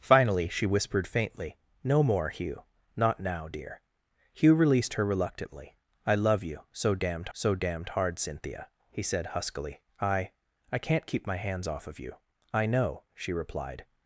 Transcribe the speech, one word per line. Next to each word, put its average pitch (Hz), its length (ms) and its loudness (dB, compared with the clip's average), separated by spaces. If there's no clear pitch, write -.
Finally 104 480 6
she - 160 -2
whispered 98 420 2
faintly: - 500 -4
"No 143 180 4
more, 98 280 2
Hugh. - 340 -6
Not 113 240 2
now, 87 280 -4
dear." 76 340 -12
Hugh 156 220 6
released 143 400 4
her 107 100 0
reluctantly. 90 720 -4
"I 107 100 4
love 104 280 2
you 78 200 -10
so 104 220 2
damned 87 380 -4
so 101 220 0
damned 87 340 -4
hard, 90 300 -2
Cynthia," - 480 -8
he 107 100 -8
said 90 260 -4
huskily. - 540 -8
"I 98 320 0
I 127 60 -4
can't - 300 -2
keep - 180 -4
my 95 120 -4
hands 95 300 -4
off 76 200 -8
of - 120 -12
you." 62 160 -10
"I 110 140 0
know," 110 360 0
she - 180 -6
replied. 69 520 -6